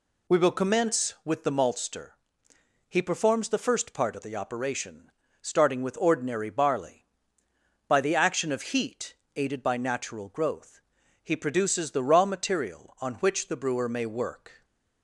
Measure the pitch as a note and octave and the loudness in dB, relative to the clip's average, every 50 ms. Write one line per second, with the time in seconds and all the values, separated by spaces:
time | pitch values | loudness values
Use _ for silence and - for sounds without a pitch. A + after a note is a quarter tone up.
0 | _ _ _ _ _ _ F3+ F3 F3 F3+ F3 - F#3+ F#3+ G#3+ A3+ A#3 A3 G#3+ - | _ _ _ _ _ _ 4 4 4 4 2 2 0 2 2 2 2 0 -2 -2
1 | - - - _ _ D3+ D#3+ D#3 - D#3 C#3 C#3 C3 B2 A#2 - - - - F2 | -4 -4 -6 _ _ -4 -4 -2 -2 -2 2 2 2 2 0 -4 -8 -10 -10 -12
2 | D2 - _ _ _ _ _ _ _ _ _ _ _ _ _ _ _ _ - F#3 | -14 -16 _ _ _ _ _ _ _ _ _ _ _ _ _ _ _ _ -4 -2
3 | F3+ - E3+ - - A3 A3+ A3+ G#3 - - G3 - B3 A#3+ G3+ - - _ - | -2 -2 -4 2 2 2 2 2 0 -2 -4 -2 0 0 0 0 -2 -6 _ -2
4 | B2+ A2 G2+ G2 - G#2+ G#2+ G#2 G2 - A#2+ A#2 B2+ C#3 C3 - - F#2+ E2 D2+ | -2 -2 -2 -6 -12 -8 -8 -8 -6 -6 -6 -6 -4 -4 -4 -6 -8 -10 -14 -20
5 | - _ _ _ _ _ _ _ - - - E3+ D3+ C#3 C3 B2+ C3 B2+ - - | -20 _ _ _ _ _ _ _ -14 -2 4 4 4 4 4 0 -4 -6 -4 2
6 | F#3+ E3+ E3 C3+ B2+ B2+ A#2+ A2 G#2+ G#2+ G2 B2+ C#3+ C#3+ C3 G#2+ E2+ D#2 - _ | 4 4 4 4 0 -4 -4 -4 -4 -4 0 2 2 2 2 0 -4 -12 -18 _
7 | _ _ _ _ _ _ _ _ _ _ _ _ _ _ _ _ _ _ D3 C#3 | _ _ _ _ _ _ _ _ _ _ _ _ _ _ _ _ _ _ 2 4
8 | C3 D3 E3+ D#3+ E3 F#3 - - - D#3 C#3 B2+ - - - C4+ G#3 C3 - _ | 4 2 2 2 2 2 2 -2 -2 -2 -4 -4 -4 -2 -2 -2 -2 -2 -8 _
9 | - - - _ _ _ _ D3 C#3 C3 C#3+ B2+ B2 C3+ B2 A#2+ B2 B2+ B2 A#2+ | -14 -14 -14 _ _ _ _ -6 -4 -4 -4 -2 -2 -2 0 0 0 -2 -2 -4
10 | - - A#2+ A2 G2 G2 _ - D#3+ C#3+ - D#2+ - - - _ _ _ _ _ | -6 -10 -10 -12 -12 -10 _ -2 -2 -2 -2 -4 -12 -20 -20 _ _ _ _ _
11 | _ _ _ _ _ - D#3+ - - D3+ C3 F3+ G3 F3+ - - E3 C3 - C#3+ | _ _ _ _ _ -6 -6 -2 -2 0 0 0 0 2 0 -2 -4 -2 -2 -2
12 | B2+ C3 D#3 F3 F#3+ G3 G3 F3+ - - F#3+ E3 B2+ F#2+ D#2+ - - - - _ | 4 6 6 6 6 4 -2 -6 -2 -2 -2 -2 -2 -6 -8 -14 -20 -20 -12 _
13 | C3 C3 A#2 G#2 - F#3+ F#3+ - - _ - B2+ C3+ C3 B2+ B2 B2 A#2 A#2 B2 | -6 -6 -4 0 0 0 0 0 -6 _ -8 -4 -2 0 0 0 0 -2 -2 -4
14 | A#2 A2 G#2+ A#2+ A#2 F2+ D#2+ - _ - - _ _ _ _ _ _ _ _ _ | -4 -4 -2 -4 -4 -4 -6 -12 _ -20 -20 _ _ _ _ _ _ _ _ _